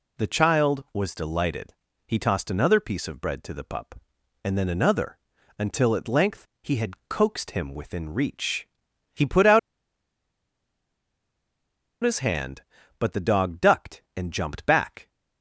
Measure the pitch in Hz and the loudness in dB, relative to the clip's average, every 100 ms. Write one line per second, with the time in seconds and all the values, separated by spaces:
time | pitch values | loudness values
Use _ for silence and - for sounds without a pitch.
0 | _ - 107 - 165 156 147 139 - 101 | _ -4 -4 2 4 4 4 0 -4 -4
1 | 98 - 78 82 87 67 - _ _ _ | -4 -4 -4 0 -2 -4 -12 _ _ _
2 | _ 113 - 98 - 95 147 214 - 90 | _ -2 0 -2 -2 0 2 2 0 -6
3 | - 69 85 71 - 73 69 - - - | -6 -6 -6 -6 -8 -12 -8 -10 -10 -20
4 | _ _ _ _ 98 98 92 87 160 202 | _ _ _ _ -4 -2 0 0 0 0
5 | - - _ _ _ - 104 - 123 104 | -4 -10 _ _ _ -6 -6 0 2 2
6 | - 127 202 - _ _ - 131 110 - | 0 0 0 -4 _ _ -4 -4 -4 -8
7 | _ - 214 - - 98 71 69 73 87 | _ 0 0 0 -6 -6 -6 -8 -8 -8
8 | 78 85 147 - - - - _ _ _ | -6 -4 -4 -4 -6 -6 -10 _ _ _
9 | _ - 143 185 208 220 _ _ _ _ | _ -4 0 4 6 6 _ _ _ _
10 | _ _ _ _ _ _ _ _ _ _ | _ _ _ _ _ _ _ _ _ _
11 | _ _ _ _ _ _ _ _ _ _ | _ _ _ _ _ _ _ _ _ _
12 | 240 - 127 80 65 67 _ _ _ _ | -2 0 -2 -2 -4 -12 _ _ _ _
13 | 113 104 92 101 92 87 196 - - - | -4 0 2 2 2 2 4 4 -2 -20
14 | _ - 87 82 80 73 - 151 - - | _ -8 -6 -4 -6 -4 2 2 0 -12
15 | - _ _ _ | -20 _ _ _